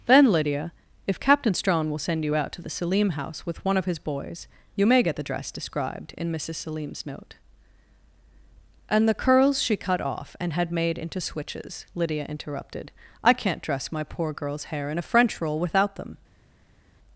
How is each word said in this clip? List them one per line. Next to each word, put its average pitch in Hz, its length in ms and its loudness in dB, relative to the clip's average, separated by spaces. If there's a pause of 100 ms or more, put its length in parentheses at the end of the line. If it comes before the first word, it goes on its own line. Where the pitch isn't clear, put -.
"Then, 262 240 10
Lydia, 151 400 0 (360)
if 190 120 -2
Captain 277 340 4
Strawn 160 360 0
will 151 100 -2
send 160 260 -2
you 151 100 0
out 151 200 0
to 170 80 -12
the 165 80 -10
Selim 190 400 0
house 147 360 -6
with - 180 -6
one 190 140 2
of 185 80 -2
his 175 120 -2
boys, 147 500 -8 (260)
you 202 120 2
may 247 160 6
get 170 160 0
the 147 80 -4
dress - 280 -6
described - 680 -6
in 165 140 -2
Missus 160 260 -6
Selim's 156 480 -8
note" - 320 -12 (1500)
"And 220 180 4
the 214 80 2
curls 262 440 4
she - 160 0
cut 185 240 -2
off - 400 -6
and 170 140 -2
had 170 160 0
made 165 300 0
into 170 200 -6
switches," - 760 -10
Lydia 156 300 0
interrupted. - 680 -8 (320)
"I 254 100 8
can't - 260 -2
dress - 320 -4
my 156 120 -2
poor 156 300 -4
girl's 147 320 -6
hair 147 260 -6
in 165 80 -2
a - 100 -10
French 233 320 4
roll 156 160 -2
without 190 380 0
them!" - 220 -12 (1000)